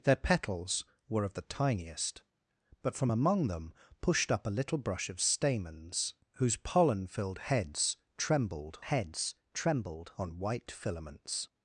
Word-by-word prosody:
Their 135 -1 +8
petals 95 - +1 0.2
were 110 -1 +1
of 100 -2 -3
the - - -7
tiniest, 100 - -1 0.6
but - - -1
from 130 -3 +2
among 150 - +4
them 80 -4 -6 0.3
pushed - - +3
up - - +1
a - - 0
little 135 +9 0
brush 105 - -2
of 95 -2 -10
stamens, 90 - +2 0.2
whose 125 -4 +3
pollen 130 - +4
filled 95 -1 -4
heads 105 - +2 0.2
trembled 85 - 0
heads 80 - -1 0.2
trembled 90 - -1
on 90 -3 -6
white 105 +5 -3
filaments. 80 -3 -5
100 Hz, 140 wpm, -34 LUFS, 85-130 Hz, 0.6 s, Their